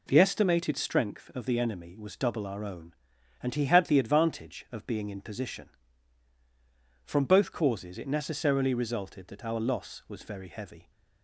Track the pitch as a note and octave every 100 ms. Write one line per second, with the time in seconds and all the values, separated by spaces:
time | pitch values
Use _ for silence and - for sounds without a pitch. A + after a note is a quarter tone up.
0 | - C#3+ G3 - G3 E3+ D#3+ C#3 - D#3
1 | G#2+ F#2 - B2+ A2+ A#2+ A#2+ F#2+ E2+ G2+
2 | G#2 - B2 A2 G2+ G2+ G#2 F2 E2 _
3 | _ _ _ _ B2 D3 C#3 F3 F3 C#3+
4 | A2+ D3 E3 - D#2+ - - A2+ - A2
5 | G#2 G2 - G#2 B2+ - - _ _ _
6 | _ _ _ _ _ _ _ _ _ _
7 | - D3 C3 F#3+ F#3+ - D3+ A2 F2+ F#2+
8 | C3 D3 C#3+ D3 D3 C#3 C3 B2 A2+ A2+
9 | F#2+ - F2+ G2+ A#2 A2+ A2+ A2+ - -
10 | - G2+ - G2 F#2+ - G2+ E2 - _
11 | _ _